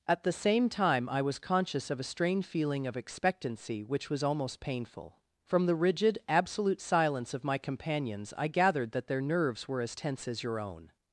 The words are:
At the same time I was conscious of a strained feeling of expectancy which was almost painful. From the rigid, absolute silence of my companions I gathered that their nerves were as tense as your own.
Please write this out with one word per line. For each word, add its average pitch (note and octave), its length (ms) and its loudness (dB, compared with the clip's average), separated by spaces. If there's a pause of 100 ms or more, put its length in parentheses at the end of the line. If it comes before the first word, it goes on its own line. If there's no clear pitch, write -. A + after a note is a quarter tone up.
At F3 160 2
the F3+ 80 2
same A3+ 360 4
time D3+ 400 2
I C#3 140 0
was C#3 180 0
conscious F#3 500 0
of C3 100 -2
a C3 40 -4
strained F3+ 420 0
feeling C#3+ 420 -2
of B2 100 -4
expectancy A#2 840 -4
which C3+ 260 -4
was C#3+ 140 0
almost C#3+ 360 -2
painful. - 640 -8 (220)
From F3+ 220 2
the F3 100 4
rigid, F#3 520 2
absolute F3+ 540 2
silence D3 520 2
of B2+ 100 -6
my C#3 140 0
companions C3 800 -4
I D3 100 -2
gathered D3+ 460 2
that B2+ 140 -2
their C3 140 0
nerves D3 460 0
were C3 140 -2
as A#2+ 140 -4
tense - 340 -6
as A#2 160 -4
your A2+ 160 -2
own. E2+ 340 -10 (200)